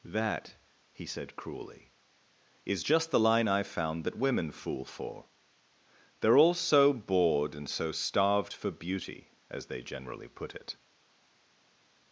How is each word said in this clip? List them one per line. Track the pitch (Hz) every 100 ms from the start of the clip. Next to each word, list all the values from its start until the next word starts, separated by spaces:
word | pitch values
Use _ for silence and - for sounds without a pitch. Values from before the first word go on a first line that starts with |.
"That," | 82 101 110 85 - - _ _ _
he | -
said | 85 - -
cruelly, | - 82 67 57 - _ _ _ _ _ _ _ _
"is | - 98
just | - 160 -
the | 123
line | 110 113 110
I've | 98 101
found | - 80 82
that | 82 104
women | 135 117 80
fool | - 87 69
for. | 67 - 60 53 - _ _ _ _ _ _ _ _ _
They're | 110 123
all | 165
so | 175 - 143 143
bored | 131 98 92 87 73 73
and | 73 73
so | - 82
starved | 78 - 104 98 101 98
for | - 104
beauty | 82 85 95 - - _ _ _
as | 67 -
they | 65
generally | 62 65 64 55 58
put | - 78
it." | - - - _ _ _ _ _ _ _ _ _ _ _ _ _